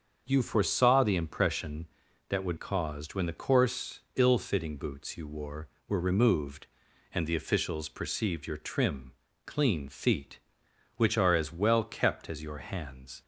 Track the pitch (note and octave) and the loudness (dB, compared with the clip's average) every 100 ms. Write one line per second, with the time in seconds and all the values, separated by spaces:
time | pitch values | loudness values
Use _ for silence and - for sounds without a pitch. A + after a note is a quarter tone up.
0 | _ _ - C3+ - A2 F#2+ - B2 C3+ | _ _ 0 2 4 2 2 4 6 6
1 | G#2+ F#2 E2 - F#2 - D#2+ D2+ E2 _ | 4 2 -2 2 2 2 -6 -8 -10 _
2 | _ _ _ G2 F#2+ E2 - G2 D#2 D2+ | _ _ _ -4 -2 -4 -2 -2 -2 -6
3 | D2+ G2 E2+ - - C3 B2+ - - - | -6 -4 -4 -4 2 4 4 -2 -10 -14
4 | _ - B2+ B2 - G2 D#2+ D2 D2 C#2 | _ 2 4 4 2 -2 -2 -4 -6 -8
5 | - - D2+ D2+ D2 D2+ D2+ _ _ G2 | -12 -10 -8 -6 -8 -8 -12 _ _ 0
6 | F2+ F#2+ A#2+ E2 C#2+ C#2 - _ _ _ | 2 4 4 4 -2 -10 -18 _ _ _
7 | _ F#2 D#2+ E2 - G2+ - D#2+ D#2 - | _ -2 0 -2 0 -2 0 -4 -6 -8
8 | E2+ - G#2+ E2 D#2 D2+ - - B2 C#2 | -6 -2 -2 -2 -6 -8 -6 -2 -2 -2
9 | C2 _ _ _ - - C#3+ E2 C#2 - | -12 _ _ _ -10 -2 0 0 -6 -2
10 | B2+ E2+ - - _ _ _ _ _ - | 0 0 -4 -20 _ _ _ _ _ 0
11 | A2 - F#2 E2+ D2 E2 G#2 A#2 A2 - | 2 4 4 4 0 0 2 2 0 0
12 | A2 - - D2+ D2+ D2+ - F#2 D2 C2 | 0 0 -10 -8 -8 -10 -6 -6 -8 -12
13 | C2 - | -16 -18